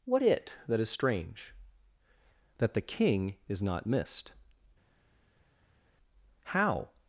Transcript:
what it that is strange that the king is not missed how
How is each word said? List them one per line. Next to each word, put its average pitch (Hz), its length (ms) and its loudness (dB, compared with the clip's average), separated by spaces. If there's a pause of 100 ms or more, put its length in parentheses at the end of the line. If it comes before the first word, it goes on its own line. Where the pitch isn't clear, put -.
what 262 180 2
it - 320 2 (120)
that 113 120 2
is 110 100 0
strange 101 640 -2 (1040)
that - 160 0
the 107 60 2
king 98 560 0 (120)
is 98 140 -4
not 92 240 -2
missed - 460 -4 (2000)
how 185 460 0 (200)